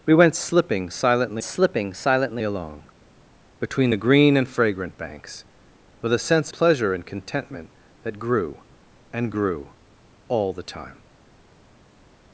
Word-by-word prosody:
We 155 - +7
went 170 -2 +7
slipping 170 - 0
silently 120 +1 0
slipping 110 - -1
silently 130 +2 0
along, 85 -8 -6 0.8
between 130 -3 0
the 115 - +2
green 140 +7 +6
and 130 -2 +2
fragrant 105 -8 -1
banks, - - -13 0.6
with 115 0 -2
a 120 - +4
sense 160 +1 +1
pleasure 160 - +2
and 90 -2 -6
contentment 95 0 -9 0.3
that 110 -2 -8
grew, 120 +2 -2 0.5
and 120 -1 -4
grew, 100 -9 -3 0.6
all 105 -6 -1
the - - -12
time. - - -14
115 Hz, 125 wpm, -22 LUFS, 100-135 Hz, 0.8 s, We